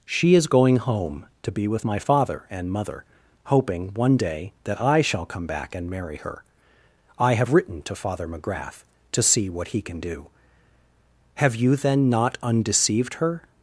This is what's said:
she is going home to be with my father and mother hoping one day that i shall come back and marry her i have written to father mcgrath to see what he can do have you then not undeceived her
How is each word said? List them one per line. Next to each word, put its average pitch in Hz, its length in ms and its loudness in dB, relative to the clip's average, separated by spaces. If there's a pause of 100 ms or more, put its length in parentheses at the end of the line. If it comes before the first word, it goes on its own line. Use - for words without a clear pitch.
she 175 300 4
is 165 120 4
going 127 300 6
home 92 480 -2 (180)
to 113 80 -4
be 104 160 -2
with 110 200 -2
my 104 140 -2
father 139 500 0
and 90 220 -6
mother 95 340 -6 (400)
hoping 95 500 0
one 127 220 2
day 90 360 -4 (100)
that 104 180 -6
i 147 200 2
shall 85 240 -2
come 87 220 -8
back 73 280 -8
and 90 140 -8
marry 90 280 -8
her - 280 -12 (760)
i 123 160 4
have 120 180 0
written 98 300 2
to - 120 -8
father 92 320 -6
mcgrath 80 560 -8 (280)
to 123 120 0
see 101 260 2
what 87 200 -8
he 107 120 -4
can 85 180 -10
do 82 300 -10 (1040)
have 131 200 2
you 127 220 4
then 139 320 2
not 117 340 2
undeceived 113 720 0
her 165 280 -4 (200)